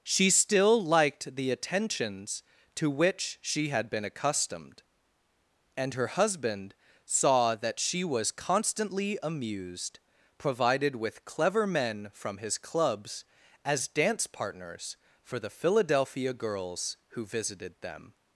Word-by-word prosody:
She 190 Hz, 0 st, +5 dB
still 210 Hz, +4 st, +7 dB
liked 150 Hz, -4 st, +3 dB
the 130 Hz, -1 st, -2 dB
attentions 120 Hz, -, -3 dB, 0.3 s
to 155 Hz, -, 0 dB
which 170 Hz, +7 st, +1 dB
she 150 Hz, 0 st, -1 dB
had 115 Hz, -4 st, -1 dB
been 105 Hz, -1 st, -3 dB
accustomed, 100 Hz, -, -2 dB, 0.9 s
and 130 Hz, 0 st, -3 dB
her 125 Hz, -1 st, -1 dB
husband 150 Hz, -, -1 dB, 0.3 s
saw 120 Hz, -3 st, +4 dB
that 115 Hz, 0 st, -4 dB
she 180 Hz, +1 st, +1 dB
was 115 Hz, -, 0 dB
constantly 200 Hz, +1 st, -1 dB
amused 105 Hz, -, -6 dB, 0.4 s
provided 135 Hz, 0 st, +1 dB
with 110 Hz, -1 st, -6 dB
clever 205 Hz, +7 st, +1 dB
men 110 Hz, -, -2 dB
from 100 Hz, 0 st, -8 dB
his 105 Hz, 0 st, -2 dB
clubs 120 Hz, -9 st, -2 dB, 0.4 s
as 145 Hz, -1 st, 0 dB
dance 175 Hz, +10 st, +2 dB
partners 90 Hz, -2 st, -9 dB, 0.2 s
for -, -, -7 dB
the -, -, -8 dB
Philadelphia 135 Hz, -8 st, +1 dB
girls 100 Hz, -7 st, -5 dB
who 120 Hz, -, -8 dB
visited 105 Hz, -2 st, -6 dB
them. -, -, -13 dB
135 Hz, 120 wpm, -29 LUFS, 110-170 Hz, 0.9 s, still